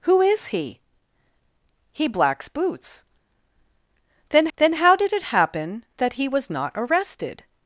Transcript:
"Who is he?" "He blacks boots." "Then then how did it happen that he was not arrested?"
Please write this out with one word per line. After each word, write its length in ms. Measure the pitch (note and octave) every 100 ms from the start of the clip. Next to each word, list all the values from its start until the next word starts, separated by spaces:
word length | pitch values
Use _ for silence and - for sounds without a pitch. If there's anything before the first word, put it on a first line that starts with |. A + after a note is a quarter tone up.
"Who 200 | - F#4
is 260 | F#4+ G#4 -
he?" 340 | F#3 C#3 G#2 _ _ _ _ _ _ _ _ _ _ _
"He 160 | - D4+
blacks 420 | G3 C#3+ C3+ -
boots." 540 | C#4+ F4+ D3+ - - _ _ _ _ _ _ _ _ _ _ _ _ _
"Then 180 | D4+ D#4+ -
then 180 | D#4
how 220 | D#4+ F4
did 180 | F#4 G4+
it 100 | G#4
happen 640 | - G3+ E3 D#3+ D#3 G#3+ _ -
that 160 | B3
he 140 | - C4+
was 220 | C#4 -
not 240 | D3+ C#3
arrested?" 680 | - A#3+ E4+ G4 - C#3 - _ _